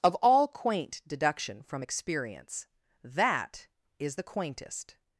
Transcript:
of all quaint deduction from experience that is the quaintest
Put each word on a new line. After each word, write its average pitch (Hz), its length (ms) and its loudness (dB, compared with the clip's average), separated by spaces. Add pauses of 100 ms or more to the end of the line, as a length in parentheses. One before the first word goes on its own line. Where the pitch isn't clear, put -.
of 180 120 6
all 269 320 6
quaint 214 580 -4
deduction 143 560 0
from 139 220 -8
experience 123 840 -6 (360)
that 147 640 -2 (320)
is 143 200 -4
the 185 80 -6
quaintest - 760 -8 (220)